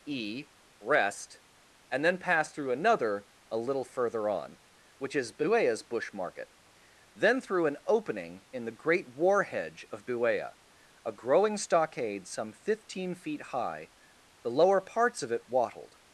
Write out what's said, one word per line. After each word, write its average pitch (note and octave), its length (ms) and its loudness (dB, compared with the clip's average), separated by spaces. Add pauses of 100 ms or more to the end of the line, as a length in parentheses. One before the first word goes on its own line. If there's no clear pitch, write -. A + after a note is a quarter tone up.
e. B2+ 420 -6 (320)
rest, G#2+ 600 0 (500)
and C3 120 0
then F3+ 140 2
pass E3+ 360 0
through C#3 200 -4
another B2+ 560 0 (240)
a A2+ 60 -2
little B2+ 260 -2
further A2+ 440 -2
on, D#2+ 300 -4 (400)
which C3+ 180 -6
is A#2+ 160 -2
Buea's D#3 500 2
bush - 320 -6
market. F2+ 340 -8 (680)
Then A3 260 2
through F3 240 0
an C#3+ 200 0
opening G#2 680 -2
in B2 120 -8
the A2+ 80 -6
great E3 360 0
war F3 340 2
hedge E2+ 480 -6
of G#2+ 160 -12
Buea, A2+ 460 0 (520)
a A2+ 80 -4
growing F#3 460 2
stockade C3 680 0
some G#2+ 240 -8
fifteen F#3 600 -6
feet D3+ 280 -8
high, F2 480 -6 (540)
the A#2+ 60 -2
lower F3+ 300 6
parts A#3 420 0
of A#2 100 -4
it A#2 160 -2
wattled. A2 480 -2 (180)